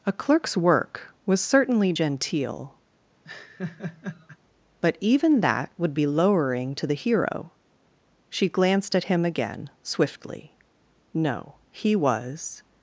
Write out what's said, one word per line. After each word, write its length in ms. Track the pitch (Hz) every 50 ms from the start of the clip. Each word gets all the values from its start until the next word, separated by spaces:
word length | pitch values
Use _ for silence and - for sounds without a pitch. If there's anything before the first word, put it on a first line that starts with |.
| _
A 80 | 202
clerk's 460 | - - - - 294 330 320 - -
work 560 | 185 170 175 160 123 - - - - - - _ _ _
was 140 | - 185 185
certainly 520 | - - - 277 262 - 247 220 202 185
genteel; 840 | 170 160 160 147 139 135 - - - 151 131 - - - 131 143 _ _ _ _ _ _ _ _ _ _ _ - - - - - - - 185 165 - - 208 175 - - - 196 - - _ _ - _ _ _ _ _ _ _ _ _
but 160 | - 170 - -
even 400 | 190 214 254 277 - 330 302 247
that 320 | 165 127 110 120 143 - _
would 160 | - 170 165
be 140 | 139 151 147
lowering 720 | 143 143 156 175 202 208 175 143 131 123 123 127 131 143
to 100 | - -
the 80 | 139 147
hero. 560 | 143 - 233 240 185 - - - - - 165 _ _ _ _ _ _ _ _ _ _ _ _ _ _ _ _
She 180 | - - 202 170
glanced 460 | - 190 185 185 196 196 196 - -
at 160 | 185 - -
him 140 | 185 170 170
again, 460 | 175 160 - 117 101 - - - 143 _ _
swiftly. 760 | _ - - - 156 - - - - 123 117 - - - _ _ _ _ _ _ _ _ _ _ _ _
No, 440 | - 160 160 147 117 82 - - - _ _ _
he 240 | _ - - 214 214
was 680 | 196 147 135 117 107 123 127 139 170 - - - - _ _ _ _